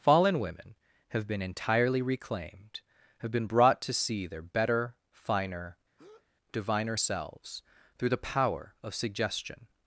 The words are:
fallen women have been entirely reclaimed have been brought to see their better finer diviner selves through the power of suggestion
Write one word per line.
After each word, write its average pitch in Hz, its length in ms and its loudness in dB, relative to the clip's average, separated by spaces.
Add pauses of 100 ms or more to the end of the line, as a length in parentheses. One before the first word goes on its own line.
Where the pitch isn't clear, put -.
fallen 170 380 6
women 85 360 -8 (340)
have 110 180 -2
been 104 140 -2
entirely 120 600 2
reclaimed 104 800 -6 (380)
have 113 140 -6
been 117 140 0
brought 120 360 6
to - 100 -6
see 104 340 -2
their 82 160 -10
better 117 540 0 (160)
finer 92 640 -4 (760)
diviner 110 460 -2
selves - 680 -6 (360)
through 123 100 -2
the 120 80 2
power 110 680 -2
of 110 120 -10
suggestion - 760 -4 (180)